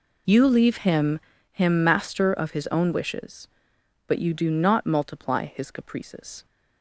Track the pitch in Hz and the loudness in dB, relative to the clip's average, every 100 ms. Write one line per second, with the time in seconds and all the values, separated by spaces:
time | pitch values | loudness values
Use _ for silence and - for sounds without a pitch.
0 | _ _ - 220 269 233 233 226 196 160 | _ _ 2 4 6 4 2 2 0 2
1 | 147 156 _ _ _ - 180 170 165 165 | 0 -2 _ _ _ -2 2 4 4 2
2 | - - 190 - 156 151 - 160 175 165 | -2 -2 0 0 -4 -6 -4 0 0 -2
3 | 160 - - - - _ _ _ _ _ | -6 -10 -12 -20 -20 _ _ _ _ _
4 | _ 147 170 160 165 160 180 226 - 151 | _ -2 -2 -2 -2 0 2 0 0 -2
5 | 147 151 - 127 147 - 135 - - 139 | -2 -10 -4 -4 -4 -8 -10 -12 -12 -12
6 | - - - - _ _ _ _ | -12 -18 -18 -20 _ _ _ _